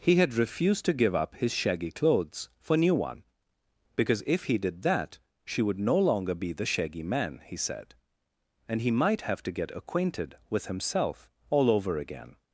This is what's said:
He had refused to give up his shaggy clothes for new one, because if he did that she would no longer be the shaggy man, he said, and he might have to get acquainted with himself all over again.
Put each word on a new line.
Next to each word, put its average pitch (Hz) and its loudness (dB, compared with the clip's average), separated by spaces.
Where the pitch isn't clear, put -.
He 175 6
had 170 4
refused 165 2
to 175 2
give 117 4
up 78 0
his - -2
shaggy 85 -2
clothes 113 0
for - 0
new 170 4
one, 69 -4
because 110 2
if 170 -2
he 123 2
did 92 -2
that 127 -2
she - -4
would 104 2
no 107 2
longer 110 2
be 85 -4
the 101 -4
shaggy 82 -4
man, 90 -4
he - -12
said, 58 -8
and 113 -2
he 120 0
might 165 2
have - -4
to 95 -4
get 85 -4
acquainted 165 -4
with 107 -2
himself 95 -4
all 139 4
over 95 2
again. 65 -10